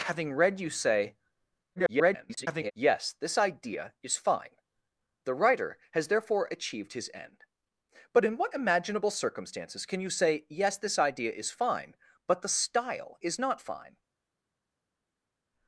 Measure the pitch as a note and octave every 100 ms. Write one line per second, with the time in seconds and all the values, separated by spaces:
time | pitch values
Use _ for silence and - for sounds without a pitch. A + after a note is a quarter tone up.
0 | - E3 D3+ C3+ F3+ G3 E3 - B2+ G#2+
1 | G#2 _ _ _ _ _ _ - F3+ A#2+
2 | E3+ G3+ - - - D#3 G#2 - C#3 G2+
3 | - - E3 - G3+ C#3 A#2 F2 E2+ _
4 | B2+ - - D3+ - _ _ _ _ _
5 | _ _ - B2+ A3 A#3+ F2 - _ E3
6 | D#3 G#3 G#3+ G3+ - F3 - A2 G2 B2
7 | G2+ - - _ _ _ _ _ _ -
8 | - A#3+ G#3+ A#3 G#4 C#4 A3+ F3 F3+ G#3
9 | G#3 - B2 - F#2 G2 E2+ G2 - F#3
10 | F#3 - E3 D#3 _ D3+ G3 G3+ G#3 -
11 | D3 B2+ A2+ G2+ - - A#3+ G2 - -
12 | _ _ - F3+ G3+ - - A#3+ B3 -
13 | - - E3+ E3 C4 - - D2+ - _
14 | _ _ _ _ _ _ _ _ _ _
15 | _ _ _ _ _ _